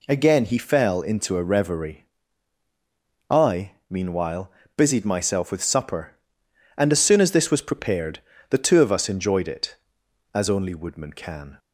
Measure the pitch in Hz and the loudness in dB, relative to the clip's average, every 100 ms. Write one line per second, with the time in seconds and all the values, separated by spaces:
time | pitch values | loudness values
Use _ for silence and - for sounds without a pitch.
0 | - 139 151 151 110 120 - 143 113 90 | 0 2 4 4 2 -2 0 2 2 0
1 | 82 107 - 90 87 101 87 82 78 78 | -2 -4 -2 -2 2 0 0 -4 -8 -12
2 | _ _ _ _ _ _ _ _ _ _ | _ _ _ _ _ _ _ _ _ _
3 | _ _ _ 147 147 90 98 _ _ 92 | _ _ _ 2 4 0 -6 _ _ -6
4 | 92 87 82 87 95 _ _ - 147 127 | -4 -4 -4 -6 -10 _ _ 0 2 2
5 | 104 90 - 95 87 95 - 135 - 85 | -2 -2 -2 -2 -4 -4 0 0 -2 -8
6 | 80 _ _ _ _ _ _ - 147 147 | -10 _ _ _ _ _ _ -2 2 2
7 | - 208 185 170 - 147 - - - 92 | 4 4 4 2 0 -2 -2 -6 -4 -4
8 | 80 78 _ _ _ 135 - 175 120 98 | -4 -10 _ _ _ -2 4 4 4 2
9 | - 95 104 95 85 - - - _ _ | -2 -2 0 -2 -2 -8 -10 -10 _ _
10 | _ _ _ 104 98 98 92 82 85 80 | _ _ _ -4 -2 -2 -2 -8 -10 -10
11 | 76 - - 78 71 71 _ | -16 -14 -14 -14 -16 -20 _